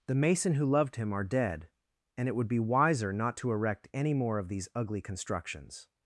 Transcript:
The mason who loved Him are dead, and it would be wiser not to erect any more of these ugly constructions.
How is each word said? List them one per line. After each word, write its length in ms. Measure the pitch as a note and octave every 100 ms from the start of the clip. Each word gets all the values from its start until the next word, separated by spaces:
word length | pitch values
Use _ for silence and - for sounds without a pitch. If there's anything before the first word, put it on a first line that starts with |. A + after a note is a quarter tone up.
| -
The 80 |
mason 400 | C3+ D3+ F3+ F#3
who 100 | D3
loved 300 | C#3 C#3 C#3+
Him 180 | - G#2+
are 100 | G2
dead, 460 | F#2+ B2+ A2 D#2+ E2 _ _ _ _ -
and 100 | B2
it 80 |
would 120 | A2+ A2
be 120 | A#2+
wiser 540 | A2 B2 D#3 C#3+ G2+
not 240 | G2+ A#2 -
to 140 | B2+
erect 360 | A2 A2 G2+ -
any 200 | C3+ D3+
more 260 | C#3 A#2 G#2+
of 80 | F2+
these 220 | G2 F2+
ugly 260 | A#2+ G#2+ G#2
constructions. 880 | - F#2 - F2+ - D#2 C2 - - _